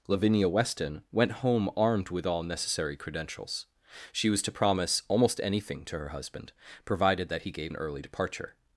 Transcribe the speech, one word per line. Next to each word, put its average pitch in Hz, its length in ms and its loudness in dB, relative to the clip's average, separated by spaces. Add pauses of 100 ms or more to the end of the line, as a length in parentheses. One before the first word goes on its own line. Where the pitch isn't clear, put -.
Lavinia 101 420 4
Weston 82 640 0
went 117 320 2
home 117 340 4
armed 110 320 2
with 87 160 -4
all 85 180 0
necessary 80 540 -4
credentials. - 680 -10 (440)
She - 180 0
was 101 140 2
to - 80 -4
promise 95 560 2
almost 120 340 4
anything 101 440 -4
to - 140 -8
her 73 100 -8
husband, 71 440 -10 (320)
provided 95 440 2
that 82 140 -4
he 92 80 -6
gave 78 220 -6
an 82 80 -8
early 76 260 -6
departure. - 540 -6 (220)